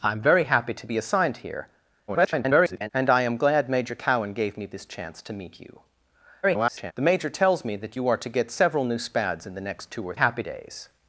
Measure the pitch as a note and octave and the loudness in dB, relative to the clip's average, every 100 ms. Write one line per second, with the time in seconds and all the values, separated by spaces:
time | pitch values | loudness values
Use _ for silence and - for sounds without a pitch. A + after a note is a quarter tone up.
0 | G#2 G#2+ C3+ F3+ C#3+ B2+ A#2 - A2 A2 | -2 2 4 4 4 2 2 -8 -4 -4
1 | - G3 E3 A#2 E2 C#2+ C#2 _ _ _ | 0 0 0 -2 -8 -10 -10 _ _ _
2 | - F#2+ - D3 C3+ D3 F3 F#3 - C3 | -4 2 2 2 4 4 4 -2 -4 0
3 | C3 B2+ A#2+ A#2+ C#3+ D3+ B2+ B2+ A#2+ A#2+ | 4 4 4 2 4 2 2 0 0 -4
4 | - B2 G2+ G2+ G#2 G#2 G2 G2 - - | 0 0 0 -2 -4 -4 -10 -10 -12 -12
5 | E2 - - G#2 E2+ - - - _ _ | -12 -12 -10 -10 -10 -14 -20 -20 _ _
6 | _ _ - - G3 - A#2 - F2 - | _ _ -20 -2 0 2 0 -2 -10 0
7 | D3 F#3 D3 - F#3+ F3 A#2 G#2 G#2 C3 | 2 2 -2 2 2 2 -2 -6 -6 -2
8 | B2+ A2 A#2+ A#2+ A2+ - F3 D#3 B2 A#2 | 0 0 0 -2 -2 2 4 4 0 -2
9 | - B2 G2+ E2 G2+ F#2+ G2 F2+ - - | -2 -2 0 -4 -8 -8 -8 -8 -10 -8
10 | F2+ F2 B2 - F2 B1+ G1+ - - _ | -8 2 2 2 -8 -10 -12 -18 -18 _